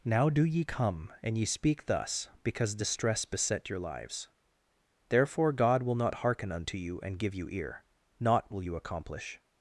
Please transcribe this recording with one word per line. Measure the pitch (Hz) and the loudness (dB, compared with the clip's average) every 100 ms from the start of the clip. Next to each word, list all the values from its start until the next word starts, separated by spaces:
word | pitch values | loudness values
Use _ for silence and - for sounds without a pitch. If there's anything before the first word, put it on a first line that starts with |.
Now | 120 110 147 | 2 4 4
do | 147 | 4
ye | 160 160 | 4 2
come, | 160 - 113 85 95 - | -2 0 0 0 -10 -6
and | 113 113 | -2 0
ye | |
speak | 107 - 151 151 - | 0 2 2 0 0
thus, | 98 - - - - | -2 -2 -6 -8 -6
because | 117 - 113 | -6 -2 -2
distress | 107 107 - 113 107 | 0 -4 0 0 0
beset | - 95 - 101 - | -4 -4 -2 -2 -4
your | 95 | -6
lives. | 85 64 58 - - _ _ _ _ _ _ _ _ | -6 -8 -10 -12 -12 _ _ _ _ _ _ _ _
Therefore | 120 139 - 156 | 4 4 2 0
God | 135 120 127 | 4 4 4
will | 123 | 2
not | 120 117 | 0 0
hearken | - 123 117 107 | 2 0 0 -4
unto | 85 82 98 | -4 -4 -4
you | 87 87 | -6 -6
and | 95 92 | -6 -2
give | 104 | -2
you | 95 82 | -2 -6
ear; | 95 71 - _ _ _ _ | -4 -6 -8 _ _ _ _
naught | 117 117 - | 4 4 2
will | 101 | -6
you | 90 | -4
accomplish!" | 82 - 85 - 76 - - _ _ | -6 -6 -8 -6 -10 -10 -14 _ _